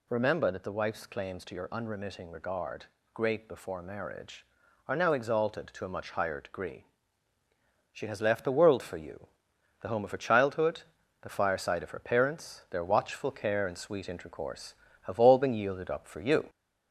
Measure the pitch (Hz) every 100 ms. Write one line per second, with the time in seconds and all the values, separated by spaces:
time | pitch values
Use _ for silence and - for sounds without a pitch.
0 | _ 120 127 165 107 92 107 101 107 -
1 | - 110 95 90 - 92 90 113 113 101
2 | 101 - 87 82 90 92 78 60 - _
3 | _ - 113 110 - 87 - 92 87 104
4 | 82 50 - - _ _ _ _ - 139
5 | 175 139 113 110 107 - - - 95 90
6 | - - 82 71 - - 90 65 _ _
7 | _ _ _ _ _ _ _ _ _ -
8 | 107 107 110 113 143 131 170 120 - 85
9 | 73 - - _ _ _ _ _ 98 110
10 | 98 95 - 117 139 - 160 165 - _
11 | _ _ - - 98 95 - 87 78 -
12 | - 120 135 160 - - _ 90 87 110
13 | 131 - 139 - 110 101 98 87 - 101
14 | 92 87 - - 67 - - - _ _
15 | - 95 120 131 139 110 98 92 87 71
16 | - 78 104 156 - _ _ _ _